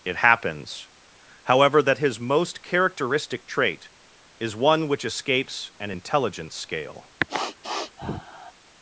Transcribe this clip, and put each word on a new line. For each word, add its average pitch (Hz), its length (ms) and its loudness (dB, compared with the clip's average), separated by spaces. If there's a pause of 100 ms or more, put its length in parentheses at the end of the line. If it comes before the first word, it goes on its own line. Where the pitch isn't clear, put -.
It 90 140 -4
happens, 90 720 2 (540)
however, 139 400 6
that 127 160 2
his 127 200 0
most 143 440 0
characteristic 151 840 -2
trait 101 440 -2 (500)
is 113 160 -4
one 156 320 2
which 139 180 -2
escapes - 760 -4
an 104 120 -8
intelligence 92 680 -2
scale. - 540 -10 (1700)